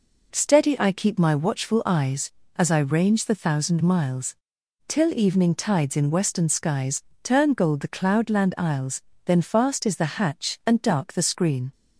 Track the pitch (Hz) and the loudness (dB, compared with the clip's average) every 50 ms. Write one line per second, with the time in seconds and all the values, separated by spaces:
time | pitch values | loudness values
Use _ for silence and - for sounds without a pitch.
0 | _ _ _ _ _ _ - - - - 285 302 302 294 277 - 196 196 190 - | _ _ _ _ _ _ -6 -6 2 6 4 6 6 4 0 2 0 0 0 2
1 | - 214 - - 170 160 151 143 151 202 - - - - 220 226 - 208 185 156 | -2 -2 2 2 2 2 2 2 0 -2 -2 -4 -4 -2 -2 -2 0 0 0 0
2 | 139 131 135 139 - - _ - - _ _ - 180 165 170 151 147 135 151 160 | 0 -2 -2 -4 -8 -10 _ -20 -20 _ _ -2 0 2 2 0 2 2 0 2
3 | 180 202 214 220 - - 220 - - 175 151 151 147 - 170 160 165 175 185 180 | 2 2 2 0 0 -2 -4 -2 0 -2 -2 0 0 0 0 0 2 2 0 0
4 | 147 131 127 131 131 - - _ _ _ _ _ _ _ _ _ _ - - 294 | -2 -2 -4 -6 -8 -10 -12 _ _ _ _ _ _ _ _ _ _ -6 -2 0
5 | 320 339 - 240 214 190 165 190 180 170 165 - - 214 208 170 147 139 - 151 | 0 0 2 2 0 2 2 2 2 2 0 -2 -2 -2 0 0 0 0 -2 -2
6 | 143 143 156 180 202 - - - 165 156 - - - 170 143 135 131 131 143 - | 0 0 0 -2 -2 -2 -2 -2 -2 -2 -2 -2 -2 -4 -2 -2 -4 -4 -6 -8
7 | _ - - _ _ - 247 277 302 302 254 - 190 156 151 143 - - - - | _ -16 -20 _ _ 0 2 2 4 2 2 2 2 0 0 -2 -4 -8 -6 -2
8 | 185 190 202 220 226 - 214 202 196 190 - - 185 165 147 135 131 135 - - | 0 0 2 0 0 0 0 2 2 0 0 0 -2 -2 -2 -2 -4 -6 -8 -10
9 | _ - - - _ - 180 175 160 - - 220 247 277 269 - - 226 165 - | _ -18 -20 -10 _ 2 2 2 2 2 0 2 2 0 -2 -2 -2 -4 -2 -2
10 | 170 147 - - 208 156 147 _ - - - _ _ - 233 226 - 240 175 135 | -4 -4 -2 -2 -2 -2 -2 _ -8 -8 -8 _ _ 0 0 2 2 0 0 0
11 | - - - 180 170 - - - 185 160 139 127 127 135 _ _ _ _ _ | -2 -4 -4 -4 -2 -2 -2 0 0 0 0 -2 -4 -8 _ _ _ _ _